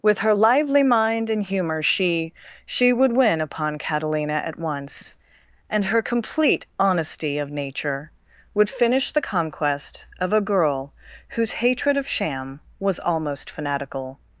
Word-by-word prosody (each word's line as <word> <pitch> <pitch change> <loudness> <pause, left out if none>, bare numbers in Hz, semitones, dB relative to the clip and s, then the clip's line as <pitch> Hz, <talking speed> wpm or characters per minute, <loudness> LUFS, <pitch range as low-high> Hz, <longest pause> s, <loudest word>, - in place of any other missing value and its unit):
With 210 -1 +4
her 220 -1 +3
lively 275 +7 +4
mind 225 -3 +2
and 215 -1 0
humor 175 -5 -2
she 165 -1 +2 0.3
she 250 0 +4
would 250 0 +3
win 230 -11 +4
upon 155 0 -3
Catalina 150 0 -2
at 155 +1 -3
once, 145 -4 0 0.5
and 210 -2 0
her 225 +4 +2
complete 240 +7 0
honesty 160 -6 +1
of 145 -1 -4
nature 145 +1 -4 0.4
would 210 0 +3
finish 250 +3 +2
the 300 - +1
conquest 150 - -2
of 185 +2 -1
a 215 - +4
girl 155 -9 0 0.4
whose 230 -1 +1
hatred 255 +4 +1
of 275 -1 -2
sham 135 -1 -2 0.2
was 195 -3 +2
almost 155 -4 -2
fanatical. 140 -2 -5
175 Hz, 140 wpm, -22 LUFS, 150-225 Hz, 0.5 s, With